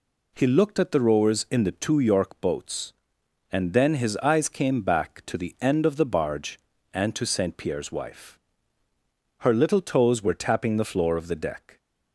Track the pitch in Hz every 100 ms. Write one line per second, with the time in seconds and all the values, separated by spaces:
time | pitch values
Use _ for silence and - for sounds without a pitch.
0 | _ _ _ - 131 139 208 - 185 147
1 | 117 110 107 110 - 127 95 - - 151
2 | 117 98 95 - 92 73 - - - _
3 | _ _ _ _ _ 95 90 107 143 147
4 | 120 101 139 156 147 - 135 131 95 82
5 | 76 - - 90 85 - 127 156 160 143
6 | 143 87 76 71 - - _ _ _ 92
7 | 104 - 120 - 90 - - 71 71 76
8 | 60 - - _ _ _ _ _ _ _
9 | _ _ _ _ 131 113 156 202 - 139
10 | 120 120 98 87 - 113 117 110 107 92
11 | 82 82 82 80 78 - _ _ _ _
12 | _